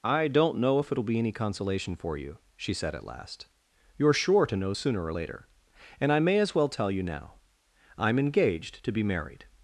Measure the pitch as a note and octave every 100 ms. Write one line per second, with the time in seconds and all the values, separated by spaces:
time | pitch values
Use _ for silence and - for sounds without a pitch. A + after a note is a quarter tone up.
0 | A2 D3+ D#3 C3+ D#3+ A2+ B2+ C#3 D3 C3+
1 | A2 A2+ A#2 - G#2+ F#2+ G2 F#2+ - F2
2 | F2 D2+ C#2 - _ _ - G2 D#2+ C#2+
3 | G1+ B1 - - - _ _ _ _ -
4 | D3 C#3+ - G3 D#3+ G2 F#2+ G2+ C#3+ G#2
5 | D#2+ E2+ E2 - - _ _ - - -
6 | C#3 D3+ E3 G3+ G3+ F3 C#3+ - G2+ F#2+
7 | F2+ D2 - - _ _ _ _ _ -
8 | G#2+ B2+ C#3+ E3+ C#3 E2 - - - A2
9 | G#2 F2 D2+ - - _